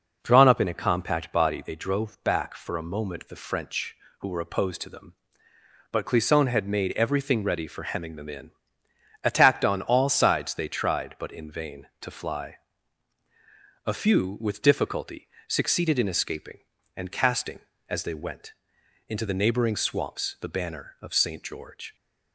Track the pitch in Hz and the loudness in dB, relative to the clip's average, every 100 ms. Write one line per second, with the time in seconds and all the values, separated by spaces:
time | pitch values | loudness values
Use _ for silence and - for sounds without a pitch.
0 | _ _ - 123 135 120 95 87 107 87 | _ _ 6 10 10 8 2 0 0 0
1 | - 82 - 85 80 76 71 80 92 98 | 0 -4 0 2 2 0 -8 -8 -2 -2
2 | 107 _ - 87 73 - - 85 82 98 | -2 _ 0 0 -2 -12 -6 -6 -4 -4
3 | 104 87 - - - 87 76 - - - | -4 -6 -10 -16 -6 -6 -4 -8 -8 -14
4 | - _ 98 90 85 - 95 87 92 78 | -20 _ -6 -4 -2 -2 -2 -4 -12 -14
5 | 90 _ _ _ _ _ _ _ _ 110 | -18 _ _ _ _ _ _ _ _ -4
6 | - 120 - 147 131 120 98 104 95 - | 2 2 6 4 4 0 0 -2 0 0
7 | 117 143 - 117 98 85 78 - 85 95 | 0 0 0 0 0 -2 -4 -8 -6 -6
8 | 85 76 73 71 78 _ _ _ _ _ | -6 -8 -8 -10 -12 _ _ _ _ _
9 | _ _ 120 - 139 - 113 98 - 127 | _ _ -2 8 8 8 0 0 2 2
10 | 135 - 110 80 76 - 78 - 95 76 | 4 4 4 2 -2 -6 -6 -2 -2 -2
11 | 67 - 78 85 78 80 80 71 71 _ | -4 -8 -10 -8 -10 -8 -8 -10 -18 _
12 | - - 82 76 71 - _ _ _ _ | -14 -8 -6 -6 -8 -14 _ _ _ _
13 | _ _ _ _ _ - _ _ - 104 | _ _ _ _ _ -20 _ _ -6 0
14 | 208 196 92 104 107 - 143 139 120 78 | 4 4 2 -4 -4 2 2 4 0 -2
15 | - 78 _ - _ - - - 165 131 | -6 -12 _ -20 _ -2 0 0 0 2
16 | 104 87 - 78 - - _ _ _ - | 0 -2 -4 -6 -8 -18 _ _ _ -10
17 | 92 - 127 120 - 71 _ _ _ 90 | -8 0 0 0 -6 -12 _ _ _ -6
18 | 90 78 82 67 - - _ _ _ _ | -4 -6 -8 -8 -16 -20 _ _ _ _
19 | _ 110 101 95 107 117 117 104 - 101 | _ -6 -2 2 2 2 0 0 -4 -4
20 | 78 - - - 85 92 87 78 - _ | -6 -6 -10 -8 -6 -6 -6 -8 -14 _
21 | - - 85 78 - 71 69 - - _ | -6 -2 -2 -4 -10 -12 -14 -16 -18 _
22 | _ _ _ | _ _ _